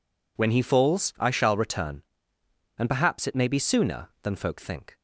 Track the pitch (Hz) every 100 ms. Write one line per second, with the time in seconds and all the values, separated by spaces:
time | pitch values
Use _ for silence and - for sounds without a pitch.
0 | _ _ _ - 110 120 120 131 139 190
1 | - - 120 - 113 104 110 - 78 73
2 | _ _ _ _ _ _ _ - 120 127
3 | 165 - - 131 123 139 - 247 127 65
4 | - _ 107 98 92 - - 78 - _